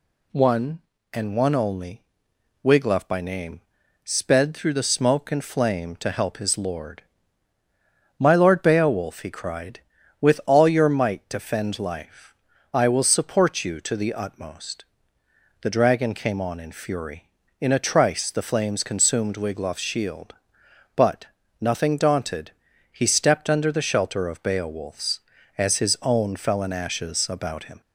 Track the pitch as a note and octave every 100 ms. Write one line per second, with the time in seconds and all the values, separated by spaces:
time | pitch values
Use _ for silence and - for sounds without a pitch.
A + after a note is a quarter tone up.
0 | _ _ _ C#3+ C3 A#2 C3 E3 _ _
1 | _ A2+ G#2+ G#2 C3+ C#3+ G#2+ F#2+ F2+ G2
2 | _ _ _ _ _ _ C3 C#3+ B2+ F#2
3 | - F#2 F2+ F#2+ E2 F2 _ _ _ _
4 | - - - C3 D3 D#3 E3+ C#3 B2 -
5 | B2 C#3+ - D3 - - A#2 F#2 E2+ E2+
6 | G#2 F#2 F#2+ - G2 - F#2+ E2+ D2+ D#2+
7 | _ _ _ _ _ _ _ _ _ _
8 | _ _ C#3 F3 F3+ F#3 E3+ E3 D#3 G2+
9 | E2 - G2 - F2+ E2+ F2 - _ _
10 | _ _ D3 D3+ - C#3 E3 D#3+ D3+ C#3+
11 | A#2+ F#2+ _ B2 - A2+ G#2 G2+ F#2+ E2
12 | D#2 - - _ _ _ _ C3 A#2+ B2+
13 | C3 - - - F3 - F#2 D#2+ - A2
14 | G#2 A2+ G2 _ E2 D2 - - _ _
15 | _ _ _ _ _ _ A2 G#2+ A#2+ B2
16 | A#2+ G#2 A2+ G2 F#2 E2+ E2 - - F2+
17 | D#2+ D#2 _ _ _ _ C3+ C3+ - E3
18 | A2+ E2+ - - - A2+ G#2+ G2+ - G2+
19 | - A#2+ G#2+ G2+ G#2 G2 F#2+ F2+ - A#2+
20 | G2+ D#2+ - - _ _ _ _ _ -
21 | A2+ - - _ _ _ A2+ A#2 D3+ D3
22 | D#3 D3 - E2 D#2 _ _ _ _ -
23 | A#2 - D3 D3+ - D3+ D3+ D3+ - A#2+
24 | F#2+ G2+ F2 E2 G#2 F#2+ E2+ D#2+ D2 -
25 | - - _ _ _ - G2 - G#2+ -
26 | C3 A#2+ G2+ F#2 - G2+ F#2+ F2+ F2 -
27 | E2 D#2+ - F#2 F2 D#2 - - _